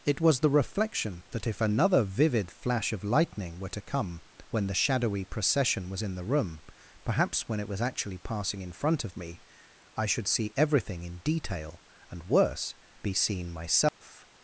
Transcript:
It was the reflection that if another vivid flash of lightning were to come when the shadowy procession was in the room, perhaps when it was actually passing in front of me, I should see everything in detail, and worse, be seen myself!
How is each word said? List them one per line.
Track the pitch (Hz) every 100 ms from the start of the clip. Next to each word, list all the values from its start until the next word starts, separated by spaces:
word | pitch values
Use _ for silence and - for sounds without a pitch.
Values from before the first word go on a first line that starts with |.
It | - 139
was | 160 139
the | 151
reflection | 143 135 - 214 - 107 87 -
that | -
if | 120 107
another | 107 107 185 170
vivid | 98 95 156 120 92
flash | - 123 120 -
of | 104
lightning | 101 123 170 - 87 85
were | 95
to | 104
come | - 139 98 85 - - -
when | 110
the | 98
shadowy | 98 - 131 113 101
procession | 95 - 98 143 127 - 90
was | 95
in | 104
the | 92
room, | 90 143 95 80 - - - -
perhaps | - 107 180 - -
when | 107
it | 104
was | 98
actually | 120 - 101 92
passing | - 110 98 101
in | 90
front | - 147 165
of | 98
me, | - 85 87 - - - - -
I | - 110
should | - 101
see | - 107 -
everything | 147 147 - 87
in | 87 87
detail, | - 160 - 85 78 - - - -
and | 85
worse, | 85 151 156 67 - - - -
be | 104
seen | 92 - 95 87
myself! | 82 82 - 151 - - - - -